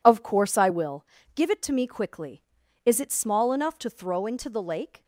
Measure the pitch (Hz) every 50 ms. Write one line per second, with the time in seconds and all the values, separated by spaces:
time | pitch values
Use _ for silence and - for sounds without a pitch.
0 | _ 233 233 - - - 214 202 202 202 - 220 196 190 175 170 160 147 139 147
1 | _ _ _ - _ _ _ - 320 330 415 - - - 277 254 247 247 - -
2 | 208 - - - 156 139 - - _ _ _ _ _ _ _ _ _ 240 233 233
3 | 277 - - - - 220 208 214 233 247 262 277 294 320 320 _ - 226 - -
4 | 185 185 180 180 196 220 240 - - 277 220 226 185 170 160 170 285 - - -
5 | _